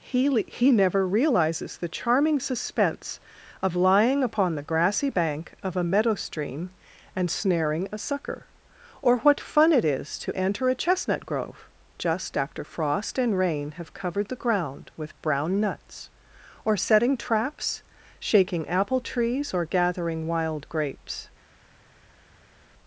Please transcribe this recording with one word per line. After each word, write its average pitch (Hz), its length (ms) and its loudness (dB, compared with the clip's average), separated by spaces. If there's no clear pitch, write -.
He 254 440 0
he 262 240 2
never 190 360 4
realizes 180 680 0
the 170 100 -4
charming 277 520 2
suspense - 800 -2
of 180 140 -2
lying 208 480 4
upon 185 320 0
the 147 80 -4
grassy 170 480 0
bank 160 500 -2
of 185 160 -4
a 180 60 0
meadow 208 320 2
stream 151 580 -6
and 180 140 0
snaring 165 600 0
a 214 80 -8
sucker, - 480 -6
or 240 160 4
what 285 240 4
fun 320 320 4
it 240 100 4
is 143 360 -2
to - 180 -6
enter 202 340 0
a 254 60 2
chestnut - 500 -2
grove 131 420 -6
just 175 400 -4
after 143 260 -4
frost 156 560 -4
and 240 200 2
rain 156 420 0
have - 140 -12
covered 190 340 -4
the 254 80 -4
ground 156 600 -2
with - 240 -10
brown 160 400 0
nuts, - 480 -6
or 214 100 4
setting 233 400 4
traps, - 680 -4
shaking 185 480 2
apple 202 320 0
trees, 247 540 -2
or 175 100 0
gathering 170 640 0
wild 160 400 -2
grapes! - 640 -6